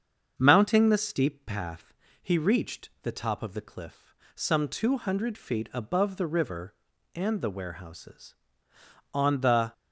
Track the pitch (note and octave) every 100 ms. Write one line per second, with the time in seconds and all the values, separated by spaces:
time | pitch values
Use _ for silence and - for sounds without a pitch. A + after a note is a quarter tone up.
0 | _ _ _ - C3+ F3 G#3 A3 A3 G#3+
1 | - - C3+ - - G#2 F2 E2 _ _
2 | _ _ - F3 D#3 A#3 A#2+ - - _
3 | A#2+ - A2+ G#2 A2 G2+ - - E2 _
4 | _ _ _ - - D#3 C#3+ - A3+ C4
5 | - F#3+ A#3 G#3+ - A2 A2 B2 G#2+ F3+
6 | G3+ F#3+ E3 E3+ C3 F2 F2+ _ _ _
7 | _ E3+ G3 G#3+ A#2+ F#2+ F2+ E2+ F2 E2
8 | - - - _ _ _ _ _ - -
9 | _ C#3+ C#3 C#3 B2+ A#2 A2+ _ _